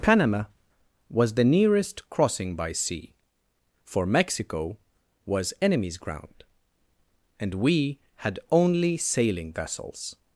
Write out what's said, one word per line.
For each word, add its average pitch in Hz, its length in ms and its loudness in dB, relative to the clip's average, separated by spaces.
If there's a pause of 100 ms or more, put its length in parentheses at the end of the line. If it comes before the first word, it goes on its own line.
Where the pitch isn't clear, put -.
Panama 123 440 4 (640)
was 113 260 0
the 123 80 4
nearest 165 640 2
crossing 95 460 -2
by 82 160 -6
sea, 82 420 -6 (720)
for 92 220 0
Mexico 104 720 -2 (480)
was 95 340 -4
enemy's 113 360 0
ground, - 460 -12 (960)
and 98 140 -4
we 143 460 0 (180)
had 98 220 -4 (100)
only 170 480 4
sailing 90 560 -2
vessels. - 640 -10 (200)